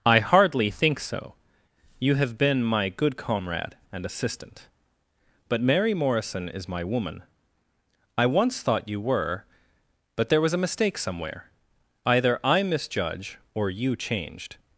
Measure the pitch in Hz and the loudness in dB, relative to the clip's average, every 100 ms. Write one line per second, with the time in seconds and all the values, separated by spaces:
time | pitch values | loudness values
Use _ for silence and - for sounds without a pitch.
0 | 117 113 104 185 190 135 107 - 156 139 | 8 6 8 6 6 2 0 2 0 0
1 | - 104 - - _ _ _ _ _ - | -6 -8 -10 -20 _ _ _ _ _ -2
2 | 131 139 131 113 143 135 117 110 98 - | 0 2 0 0 0 2 0 0 -2 -2
3 | 151 - - 107 90 85 80 - _ 92 | -2 -2 -4 -4 -2 -6 -8 -14 _ -10
4 | 90 - 117 - - - - _ _ _ | -8 -4 -6 -6 -16 -20 -20 _ _ _
5 | _ _ _ _ _ 117 123 160 226 190 | _ _ _ _ _ 0 2 2 0 0
6 | 139 113 - 95 90 95 90 87 87 123 | 0 0 -2 -8 -6 -8 -6 -6 -2 -2
7 | 90 90 - _ _ _ _ _ _ _ | -4 -8 -18 _ _ _ _ _ _ _
8 | _ - 123 151 247 - - 107 107 104 | _ 0 2 4 0 0 0 0 -2 -6
9 | 110 120 78 92 - _ _ _ _ _ | -2 -2 -2 -6 -10 _ _ _ _ _
10 | _ - 113 156 160 175 180 - 214 - | _ -4 2 4 4 0 -2 0 -2 -2
11 | - 87 78 - - _ _ _ _ _ | -6 -6 -8 -10 -18 _ _ _ _ _
12 | 127 123 123 120 127 170 196 160 - - | 2 4 4 2 2 2 2 -2 -2 -2
13 | 82 90 98 - _ 110 101 95 131 117 | -2 -4 -12 -16 _ -2 -2 0 -2 -2
14 | - 107 78 82 - - _ | -4 -4 -4 -12 -16 -18 _